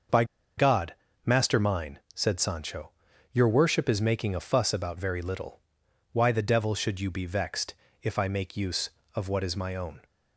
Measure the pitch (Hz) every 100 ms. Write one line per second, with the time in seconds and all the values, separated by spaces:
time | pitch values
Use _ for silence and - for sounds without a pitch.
0 | _ 117 117 _ _ - 139 110 85 -
1 | _ _ - 127 - 113 104 92 78 71
2 | _ - - 92 - 82 - 80 - _
3 | _ _ _ 120 120 117 165 - 131 104
4 | 110 113 107 90 - 131 107 101 90 87
5 | 95 90 87 92 - - _ _ _ _
6 | _ 117 120 110 104 117 107 101 - 95
7 | 98 90 90 98 85 - - - _ _
8 | 113 107 98 98 95 - 95 85 - _
9 | _ - 98 98 92 92 92 92 87 -
10 | _ _ _